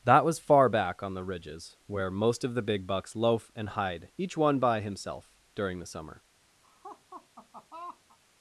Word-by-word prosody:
That 125 Hz, +3 st, +8 dB
was 165 Hz, -1 st, +1 dB
far 140 Hz, -5 st, +7 dB
back 110 Hz, -6 st, -1 dB
on 100 Hz, -1 st, -6 dB
the 95 Hz, 0 st, -8 dB
ridges, 85 Hz, -3 st, -11 dB
where 100 Hz, -2 st, -4 dB
most 115 Hz, +5 st, 0 dB
of 130 Hz, -3 st, -3 dB
the 125 Hz, -, -1 dB
big 105 Hz, -5 st, -2 dB
bucks 95 Hz, -1 st, -4 dB
loaf 115 Hz, 0 st, +1 dB
and 110 Hz, -3 st, -7 dB
hide, 95 Hz, -5 st, -4 dB
each 180 Hz, 0 st, -5 dB
one 150 Hz, -3 st, +4 dB
by 120 Hz, -4 st, +2 dB
himself, 100 Hz, -3 st, -10 dB, 0.2 s
during 95 Hz, -4 st, -4 dB
the 85 Hz, -, -12 dB
summer. -, -, -14 dB
105 Hz, 165 wpm, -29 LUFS, 95-125 Hz, 0.2 s, That